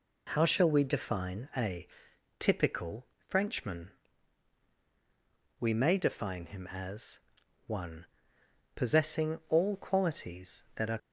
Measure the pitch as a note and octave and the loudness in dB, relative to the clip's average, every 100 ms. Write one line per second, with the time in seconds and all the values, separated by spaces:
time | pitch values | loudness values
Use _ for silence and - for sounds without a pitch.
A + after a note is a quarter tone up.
0 | _ _ - D3 E3 - E3+ D3 C#3 C#3 | _ _ -4 2 2 4 6 6 4 0
1 | - G2+ F#2 F#2+ C3 C3+ G#2+ F2 - - | 0 -2 0 -4 -6 -2 -2 -4 -10 -20
2 | - _ _ _ - F#3+ C3+ - E2+ G#2+ | -20 _ _ _ 0 2 0 0 -6 -8
3 | - _ _ F#3+ G#3 - - F2 E2+ _ | -12 _ _ -2 -2 -4 -6 -6 -10 _
4 | _ _ _ _ _ _ _ _ _ _ | _ _ _ _ _ _ _ _ _ _
5 | _ _ _ _ _ _ A#2 A2 C#3 F#3+ | _ _ _ _ _ _ 0 4 4 4
6 | - - G2+ F2+ E2+ G2 F2+ F#2 F#2 G#2+ | 0 0 -4 -4 -6 -8 -8 -6 -6 -8
7 | - - _ _ _ _ - G#2 E2+ D#2+ | -10 -12 _ _ _ _ -6 -4 -4 -10
8 | - _ _ _ _ _ _ - A#2+ D#3 | -16 _ _ _ _ _ _ -4 2 4
9 | D3+ - D#3 D#3+ _ D#3+ G3 G3 - F#3+ | 2 0 -2 -4 _ 4 4 -2 0 2
10 | F#3 - F#2 F2+ F#2 - - - A2 A2+ | 2 -2 -10 -10 -10 -12 -12 -4 -2 -2
11 | _ | _